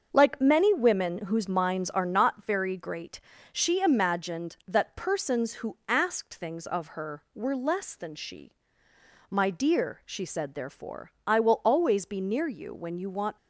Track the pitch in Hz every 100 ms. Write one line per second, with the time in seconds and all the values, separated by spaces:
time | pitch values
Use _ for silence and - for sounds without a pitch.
0 | _ 269 285 - 269 302 403 359 233 196
1 | 175 175 180 220 190 185 185 185 180 190
2 | 180 185 240 - - 196 190 185 175 170
3 | 170 - _ - - - - 359 370 240
4 | 185 175 165 165 170 - - 185 - -
5 | - 392 - 240 233 - 220 - - 254
6 | 349 - - - 165 165 - 175 151 -
7 | 151 147 _ - 247 269 262 370 - -
8 | 165 151 - 85 69 _ _ _ _ _
9 | _ _ _ 196 196 170 285 330 156 -
10 | - - 180 175 147 139 131 - - -
11 | - _ - 220 226 226 220 294 330 202
12 | - 196 190 240 330 175 85 - 170 175
13 | 196 190 208 -